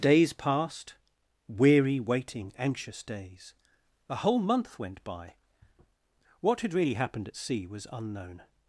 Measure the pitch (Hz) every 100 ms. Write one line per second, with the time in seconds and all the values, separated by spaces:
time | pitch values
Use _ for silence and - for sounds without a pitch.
0 | 139 156 160 - 147 139 160 - - -
1 | _ _ _ _ - 107 139 147 135 139
2 | 113 127 127 117 98 - 131 127 - -
3 | - 104 95 92 - _ _ _ _ _
4 | - 127 190 247 196 247 220 - 98 92
5 | - 87 85 _ _ _ _ _ _ _
6 | _ _ _ _ 190 240 220 170 156 107
7 | 127 117 98 - - 120 90 104 - 120
8 | 110 101 90 90 - _